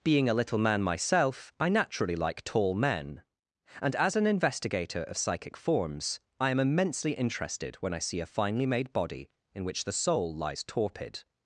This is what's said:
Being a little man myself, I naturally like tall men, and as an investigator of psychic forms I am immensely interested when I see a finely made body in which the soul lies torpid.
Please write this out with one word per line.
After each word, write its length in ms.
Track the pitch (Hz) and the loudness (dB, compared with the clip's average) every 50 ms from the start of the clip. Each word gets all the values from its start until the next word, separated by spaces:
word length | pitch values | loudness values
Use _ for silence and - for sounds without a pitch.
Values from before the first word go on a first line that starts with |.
| _ | _
Being 240 | 165 151 143 135 | 6 4 6 6
a 60 | 120 110 | 4 4
little 240 | 117 120 - 120 | 2 2 2 2
man 240 | 107 110 110 107 101 | 2 4 4 4 4
myself, 720 | 98 92 85 87 - - 190 180 147 135 127 - - - _ _ | 2 2 0 0 0 2 4 4 4 2 0 -4 -16 -20 _ _
I 100 | 156 175 | 0 2
naturally 460 | 196 220 185 - - - 110 90 85 | 2 2 0 0 -2 -2 -2 0 0
like 280 | 82 82 80 - - - | 0 0 -2 -2 -4 -12
tall 300 | - - 117 101 95 92 | 0 2 2 4 4 2
men, 480 | 101 127 143 113 80 71 73 73 - _ _ _ _ _ _ _ _ _ _ - - | 2 2 2 0 -2 -4 -8 -10 -12 _ _ _ _ _ _ _ _ _ _ -10 -2
and 140 | - 139 131 | -2 0 2
as 200 | 123 156 185 - | 2 0 2 2
an 100 | 220 214 | 2 2
investigator 800 | 214 208 185 170 143 - - - 113 - 92 87 - - 87 78 | 2 2 2 2 0 0 -2 -4 -2 -2 -2 -2 -2 -4 -6 -4
of 140 | - - | -4 -6
psychic 380 | - - 107 92 82 - - - | -4 -2 -2 -2 -4 -6 -12 -14
forms 640 | - - - 160 120 87 78 73 73 - - - - _ _ _ _ | -6 0 2 2 2 2 0 -4 -6 -6 -6 -8 -8 _ _ _ _
I 100 | 131 135 | 0 2
am 100 | 131 131 | 2 2
immensely 520 | 135 135 147 175 190 185 131 - - 156 143 | 2 4 4 2 2 0 -2 -2 -4 -4 -2
interested 640 | - 127 117 - - 82 71 - - 78 65 60 - | 0 -2 -2 -2 -4 -6 -6 -6 -8 -8 -8 -8 -6
when 120 | - 95 87 | -4 -4 -2
I 60 | 82 | -2
see 200 | - - - 87 | -4 -4 -4 -4
a 60 | 82 | -6
finely 400 | - - - 104 101 107 120 135 | -4 -2 0 0 0 0 0 0
made 260 | 131 127 120 135 - | 0 0 -2 -2 -2
body 380 | _ 107 87 80 71 65 71 - _ _ _ _ _ | _ -2 -2 -2 -6 -10 -12 -16 _ _ _ _ _
in 100 | 101 92 | -6 -4
which 200 | 92 90 - - | -4 -4 -4 -6
the 80 | 101 | -4
soul 420 | 98 - - 180 165 117 90 82 78 | -4 -2 0 0 2 0 0 -2 -4
lies 300 | 78 78 76 71 - - | -4 -4 -4 -4 -6 -10
torpid. 600 | - - 120 107 101 _ - - - - - - _ _ _ _ | -4 -2 -2 -2 -2 _ -8 -12 -12 -12 -16 -18 _ _ _ _